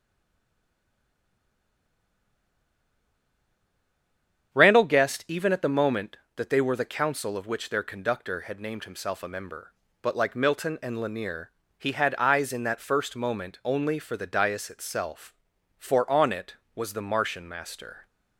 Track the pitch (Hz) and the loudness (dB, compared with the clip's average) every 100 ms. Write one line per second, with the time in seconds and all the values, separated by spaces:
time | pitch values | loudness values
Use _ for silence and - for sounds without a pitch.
0 | _ _ _ _ _ _ _ _ _ _ | _ _ _ _ _ _ _ _ _ _
1 | _ _ _ _ _ _ _ _ _ _ | _ _ _ _ _ _ _ _ _ _
2 | _ _ _ _ _ _ _ _ _ _ | _ _ _ _ _ _ _ _ _ _
3 | _ _ _ _ _ _ _ _ _ _ | _ _ _ _ _ _ _ _ _ _
4 | _ _ _ _ _ 131 175 233 180 139 | _ _ _ _ _ 8 10 10 6 4
5 | 135 - - 170 196 185 147 139 143 113 | 4 -2 -6 -2 0 2 2 4 2 2
6 | 101 - _ - 117 135 131 127 120 - | -4 -14 _ -10 0 2 2 0 -4 -2
7 | 151 147 107 101 104 113 - 110 - 101 | -2 -2 -6 -6 -6 -6 -4 -4 -4 -4
8 | 95 123 - 110 98 98 107 110 98 92 | -4 -4 -4 -8 -8 -10 -8 -10 -12 -8
9 | 101 95 90 92 95 80 - _ _ _ | -8 -6 -8 -10 -10 -14 -18 _ _ _
10 | - 117 110 123 139 147 165 156 127 117 | -4 0 -2 2 0 2 -4 -6 -6 -4
11 | 110 110 104 82 82 _ _ _ 139 131 | -4 -4 -6 -8 -12 _ _ _ -6 0
12 | 143 - 127 143 131 123 117 117 - 139 | 0 2 4 4 2 -2 -2 -4 0 0
13 | - 123 120 110 92 - 120 139 147 156 | 0 -4 -4 -4 -8 -6 -2 0 0 -4
14 | - 110 92 101 104 104 - - - 113 | -6 -8 -2 0 0 0 -8 -12 -6 -4
15 | 87 - - _ _ _ _ _ - 127 | -6 -8 -20 _ _ _ _ _ 2 4
16 | 120 143 147 90 - - _ - 113 107 | 6 4 4 2 -8 -20 _ -8 -6 -4
17 | 101 110 107 92 85 85 80 - 60 - | 0 0 0 -4 -10 -12 -12 -14 -16 -18
18 | _ _ _ | _ _ _